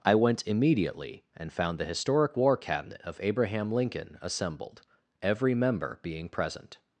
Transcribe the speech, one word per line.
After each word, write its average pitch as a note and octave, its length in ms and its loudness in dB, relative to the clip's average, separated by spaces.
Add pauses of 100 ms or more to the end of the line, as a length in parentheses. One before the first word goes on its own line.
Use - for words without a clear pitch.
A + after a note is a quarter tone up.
I G2+ 120 6
went A#2 320 4
immediately G#2 760 0 (140)
and D#2+ 160 -10
found E2+ 240 -2
the D#2+ 80 -2
historic C#3 500 0
War B2+ 220 4
Cabinet - 460 -4
of E2 180 -10
Abraham G#2+ 500 0
Lincoln A#2+ 500 -4
assembled, D#2+ 600 -6 (400)
every A2 320 2
member A#2+ 480 0
being E2 260 -6
present. - 520 -6 (200)